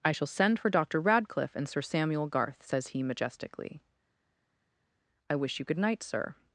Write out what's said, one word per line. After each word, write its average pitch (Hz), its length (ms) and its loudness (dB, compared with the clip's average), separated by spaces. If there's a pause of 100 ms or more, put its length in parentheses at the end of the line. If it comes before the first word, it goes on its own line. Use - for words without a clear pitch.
"I 160 80 6
shall 151 180 2
send 214 340 2
for 214 100 2
Doctor 160 300 2
Radcliffe 208 540 2
and 139 140 -4
Sir 147 120 -2
Samuel 156 480 0
Garth," 135 360 -2
says 135 240 -2
he 131 140 -4
majestically. - 800 -6 (1500)
"I 147 60 2
wish 139 240 -2
you 135 60 -6
good 156 120 -2
night, 214 240 0
sir." - 340 -6 (200)